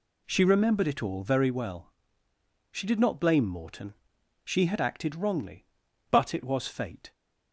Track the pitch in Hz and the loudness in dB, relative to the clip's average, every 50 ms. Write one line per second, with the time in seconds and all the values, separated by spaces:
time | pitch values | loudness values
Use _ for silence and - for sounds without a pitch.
0 | _ _ _ _ _ - - - 185 180 196 202 214 226 220 196 185 156 139 - | _ _ _ _ _ -4 2 4 4 6 6 4 4 2 2 2 0 -2 -2 -2
1 | 120 98 95 95 98 98 135 131 135 131 123 127 120 101 90 85 - _ _ _ | -4 -4 -4 -6 -2 0 2 2 2 2 0 -2 -4 -4 -6 -10 -14 _ _ _
2 | _ _ _ _ _ _ _ _ _ _ _ _ _ _ _ - - 190 233 208 | _ _ _ _ _ _ _ _ _ _ _ _ _ _ _ -8 -4 -2 0 2
3 | 240 226 - 143 175 165 165 151 117 98 90 87 82 87 - - 107 101 - _ | 2 0 0 0 2 4 4 4 2 2 -2 -6 -10 -12 -14 -12 -14 -14 -14 _
4 | _ _ _ _ _ _ _ _ _ - - 185 185 170 202 - 139 123 - - | _ _ _ _ _ _ _ _ _ -2 0 2 2 2 2 -2 -2 -4 -4 -4
5 | - 156 147 165 196 208 196 156 104 90 85 - _ _ _ _ _ _ _ _ | -6 -6 -4 -2 -2 -2 -2 -2 -4 -6 -12 -18 _ _ _ _ _ _ _ _
6 | _ _ - - - - - 170 - 127 135 131 - - - - 113 85 - - | _ _ 2 2 2 2 -6 -8 -4 -4 -4 -4 -4 -8 -8 -8 -8 -8 -8 -16
7 | - - _ _ _ _ _ _ _ _ | -20 -20 _ _ _ _ _ _ _ _